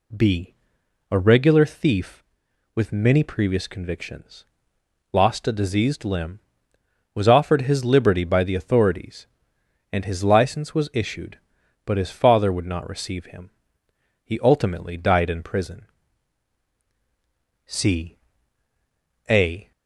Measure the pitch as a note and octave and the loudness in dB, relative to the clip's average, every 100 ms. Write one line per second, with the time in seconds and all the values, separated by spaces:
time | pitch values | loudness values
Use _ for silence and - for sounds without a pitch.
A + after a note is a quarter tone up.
0 | _ G#2 A2 F2 F#2 _ _ _ _ _ | _ 0 0 0 -8 _ _ _ _ _
1 | _ G2 G2 B2 D3 D#3 D3+ - D#3+ G2 | _ 0 4 4 6 4 2 0 -2 -2
2 | - - _ _ _ _ _ - G#2+ G#2 | -6 -16 _ _ _ _ _ -6 -4 0
3 | A2+ C#3+ D3+ - G2+ F#2 - - F2 E2+ | 2 2 0 -2 -2 -2 -6 -12 -10 -10
4 | - D2+ - - _ _ _ _ _ _ | -10 -16 -20 -20 _ _ _ _ _ _
5 | _ F#2+ G2+ - - G#2+ G2 G2+ A#2+ D3 | _ 0 0 0 -6 -4 -2 0 -2 -4
6 | G2+ F#2 E2 G2+ _ _ _ _ _ _ | -6 -6 -6 -12 _ _ _ _ _ _
7 | _ - G2+ B2+ D3+ D3+ B2+ C#3+ A#2+ C3+ | _ 0 6 6 4 -2 0 -2 2 4
8 | A2 F2+ F2 F#2 F#2 F#2 - B2 G2+ F2+ | 4 2 0 0 0 -4 0 2 2 0
9 | - - _ _ _ _ _ _ _ G2 | -12 -20 _ _ _ _ _ _ _ -8
10 | F#2+ F2+ G2+ G#2+ C3 D3+ D3 D#3+ D3 A#2+ | -6 -4 4 4 4 -4 -6 -6 -4 -6
11 | G#2 - E2+ - _ _ _ _ - G2 | -6 -10 -16 -20 _ _ _ _ -6 -4
12 | F2+ - B2+ A2+ G2+ F2+ F2 F2 - F#2+ | -4 2 4 4 2 -4 -6 -10 -10 -14
13 | - F#2 - F#2+ F2+ _ _ _ _ _ | -10 -10 -12 -20 -20 _ _ _ _ _
14 | _ _ _ - C3+ D3+ G2+ F#2 F2 F2 | _ _ _ 0 2 2 0 -4 -10 -4
15 | G2+ F2+ E2+ E2 - G2+ F2 F2 - _ | 0 2 0 -6 -6 -6 -6 -14 -20 _
16 | _ _ _ _ _ _ _ _ _ _ | _ _ _ _ _ _ _ _ _ _
17 | _ _ _ _ _ _ _ - G#2+ E2+ | _ _ _ _ _ _ _ -4 -2 -2
18 | E2+ _ _ _ _ _ _ _ _ _ | -8 _ _ _ _ _ _ _ _ _
19 | _ _ - G#2+ F2 F2+ _ _ | _ _ 0 0 0 -4 _ _